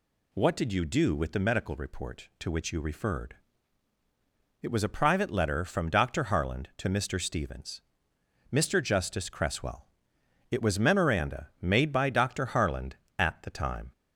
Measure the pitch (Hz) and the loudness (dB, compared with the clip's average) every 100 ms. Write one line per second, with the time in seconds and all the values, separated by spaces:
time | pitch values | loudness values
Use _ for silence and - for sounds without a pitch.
0 | _ _ _ - 135 - 143 92 80 131 | _ _ _ 0 0 2 -2 0 0 2
1 | 151 73 78 104 98 113 - 69 71 - | 2 2 0 0 2 0 -2 -8 -8 -8
2 | 60 - - _ - 80 - 82 76 73 | -10 -12 -20 _ -4 -2 -2 -4 -4 -4
3 | 113 73 58 - _ _ _ _ _ _ | -4 -4 -8 -16 _ _ _ _ _ _
4 | _ _ _ _ _ _ - 113 101 - | _ _ _ _ _ _ -2 0 0 2
5 | 147 190 208 98 76 71 90 - 82 104 | 2 2 0 0 2 0 -2 -2 2 2
6 | 123 - 131 95 65 64 - - 98 98 | 2 -2 0 0 0 -6 -10 -6 -2 -2
7 | - 92 - 85 69 - - - _ _ | -2 -4 -4 -6 -6 -10 -14 -16 _ _
8 | _ _ _ _ _ 127 160 190 127 101 | _ _ _ _ _ 0 2 0 2 0
9 | 90 - - - 78 - 62 - _ _ | 0 -6 -8 -4 -4 -2 -8 -10 _ _
10 | _ _ _ _ _ - 110 95 123 202 | _ _ _ _ _ 0 2 4 4 6
11 | 165 101 71 67 69 _ 87 104 151 135 | 4 2 0 -6 -14 _ 2 4 4 2
12 | 139 120 127 - 127 127 98 65 65 - | 2 2 0 -2 0 2 2 0 -6 -10
13 | _ - 85 - - - 69 58 60 _ | _ 0 0 0 -14 -4 -4 -4 -10 _
14 | _ | _